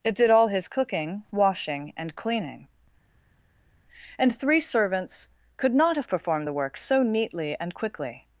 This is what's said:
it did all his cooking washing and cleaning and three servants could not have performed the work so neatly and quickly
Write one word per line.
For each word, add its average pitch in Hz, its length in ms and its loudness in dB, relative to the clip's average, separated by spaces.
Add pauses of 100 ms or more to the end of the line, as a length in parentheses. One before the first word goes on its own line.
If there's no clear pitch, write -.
it 220 120 0
did 233 160 6
all 226 160 8
his 196 200 -2
cooking 196 600 -4
washing 185 640 0
and 165 200 -8
cleaning 147 520 -6 (1500)
and 254 160 4
three 294 240 2
servants 202 720 0 (280)
could 254 160 0
not 320 220 4
have 294 140 -4
performed 156 400 -2
the 147 60 -4
work 139 260 -4
so 269 240 2
neatly 208 580 -2
and 175 160 -8
quickly 165 540 -8 (120)